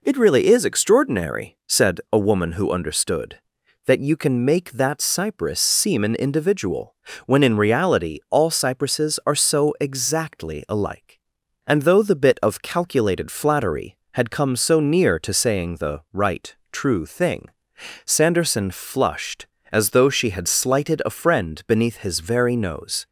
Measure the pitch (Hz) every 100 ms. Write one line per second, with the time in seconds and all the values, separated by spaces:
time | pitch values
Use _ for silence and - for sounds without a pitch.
0 | - 269 220 131 - 240 147 - - 233
1 | 285 104 78 55 53 _ - - 107 85
2 | - 110 101 98 85 85 95 90 78 -
3 | - 85 - - _ _ _ _ - 131
4 | 139 160 156 127 127 170 175 120 135 147
5 | - - 208 - 78 80 - - 214 139
6 | 104 113 131 147 160 202 98 69 53 _
7 | - - - 135 135 107 104 120 185 113
8 | 82 80 _ 139 160 - 131 127 139 -
9 | 156 - - 147 - 147 147 - 143 135
10 | 120 156 156 - 80 76 - 107 95 -
11 | _ _ _ _ _ _ - 147 143 190
12 | 208 151 135 - 107 - - 170 175 135
13 | 104 87 - - 147 147 104 73 50 _
14 | _ - 120 - 139 123 - 160 147 170
15 | 151 82 - 92 123 101 85 85 78 73
16 | _ 92 101 85 - _ _ - 143 101
17 | 76 - 175 95 - _ _ _ - -
18 | - - 160 170 165 113 95 - - 131
19 | 110 - - - - _ _ 107 101 127
20 | 139 - 120 95 85 - 127 135 147 156
21 | - - 170 156 85 78 - 110 117 -
22 | 101 85 82 120 123 120 95 76 - -
23 | -